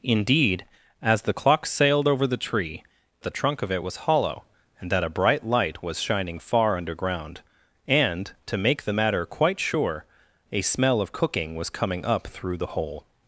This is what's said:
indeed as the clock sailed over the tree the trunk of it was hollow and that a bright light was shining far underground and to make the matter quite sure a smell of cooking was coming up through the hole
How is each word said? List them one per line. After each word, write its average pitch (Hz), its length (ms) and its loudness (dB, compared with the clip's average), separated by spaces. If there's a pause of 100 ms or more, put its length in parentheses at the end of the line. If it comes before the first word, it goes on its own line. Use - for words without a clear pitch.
indeed 113 600 2 (360)
as 113 220 4
the 104 100 0
clock - 340 2
sailed 143 400 2
over 135 180 2
the 123 120 -2
tree 82 460 -4 (400)
the - 80 -4
trunk 143 300 -2
of 95 120 -2
it 90 100 0
was 90 220 -8
hollow 123 400 2 (360)
and 90 120 -8
that 92 120 2
a 82 60 -2
bright 101 340 4
light 110 380 0
was 85 180 -6
shining 92 380 -2
far 110 380 2
underground 85 640 -4 (480)
and 107 440 0 (120)
to 107 140 -4
make 123 240 0
the 104 100 -2
matter 104 320 2
quite 185 340 0
sure 92 460 -2 (480)
a 104 80 0
smell 131 400 2
of 92 120 -4
cooking 80 420 -2
was 82 160 -6
coming 92 340 -2
up 107 220 0
through 90 320 -6
the - 160 -6
hole 76 320 -6 (200)